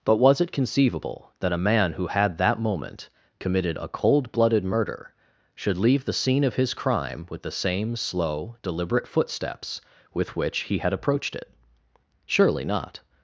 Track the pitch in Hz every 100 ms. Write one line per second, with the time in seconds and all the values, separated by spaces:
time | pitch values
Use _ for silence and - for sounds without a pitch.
0 | - 110 127 139 175 - 123 - 131 87
1 | 64 - - _ 90 87 95 113 92 80
2 | 90 101 101 82 95 120 110 90 50 -
3 | - _ _ _ 92 95 87 80 82 -
4 | 107 143 123 117 113 110 95 113 101 58
5 | - _ _ _ _ - 104 90 113 135
6 | - - - 131 139 - 127 - 135 107
7 | 65 64 90 82 82 - 92 92 110 117
8 | - 90 82 76 95 120 95 82 85 123
9 | - - 147 - - - - - _ _
10 | _ 85 92 85 78 - - 98 90 92
11 | - - - - - _ _ _ _ _
12 | _ _ - - 180 76 73 101 - -
13 | _ _